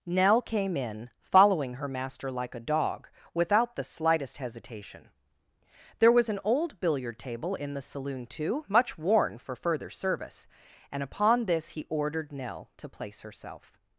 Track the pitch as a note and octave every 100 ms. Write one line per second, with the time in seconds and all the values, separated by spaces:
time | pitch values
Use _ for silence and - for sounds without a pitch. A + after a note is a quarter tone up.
0 | - F3+ F#3+ A3+ - A3 G3 D#3+ A#2+ G#2+
1 | A#2+ _ _ F#3 G#3 E3+ C3 B2 C#3 C3
2 | C3 - C3+ B2+ B2 A#2+ A#2 D3+ A#2 G2+
3 | - - - E3+ E3+ G#3 A#3+ - E3+ -
4 | D#3+ E3 C3+ - B2+ A#2 - A2 G2+ E2+
5 | D2 _ _ _ _ _ _ - - _
6 | A3+ A#3+ A#3 G3+ G#3 C4+ E4 - F3 C#3+
7 | B2 A2 C3+ A#2 D#3+ G3+ C#3+ C#3+ C#3 C#3+
8 | C#3 C3 A#2+ - D#3 C4+ D4 G3+ B3+ -
9 | D#3 G#3+ G2+ G#2 - B2 E3+ D#3+ F#2 -
10 | F#3+ D#3+ - - - _ - - _ C#3
11 | C#3 - G#3 B3 G3+ E3 - - - D#3
12 | D3 D#3+ D3 C#3+ B2 E2 - - C3+ -
13 | G#2 - A2 - G2+ E2 - _ _